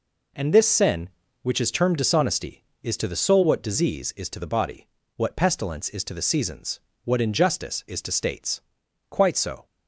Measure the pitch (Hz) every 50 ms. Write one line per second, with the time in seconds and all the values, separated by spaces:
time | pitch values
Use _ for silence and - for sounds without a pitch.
0 | _ _ _ _ _ _ _ - 139 151 165 220 220 - - - 214 156 92 82
1 | 85 92 _ _ _ _ _ _ _ 123 117 - 120 - - - 175 185 175 143
2 | 131 - - 160 143 101 - - - 71 - _ _ _ _ _ - 120 110 -
3 | - 95 87 - - - 196 196 180 160 135 - - 110 101 123 175 139 82 69
4 | 65 - - - 95 - - - 82 78 117 113 95 71 62 - _ _ _ _
5 | _ _ _ - 113 107 _ - 165 185 - - 107 90 80 76 - - - 98
6 | - - 95 85 - - - 156 113 90 71 - - - - - _ _ _ _
7 | _ 120 123 120 117 110 107 131 175 180 - - - - - - - - 95 -
8 | - - - - - 92 69 - _ - - - _ _ _ _ _ _ _ _
9 | _ _ - - 196 185 - - - 87 73 - - _ _ _ _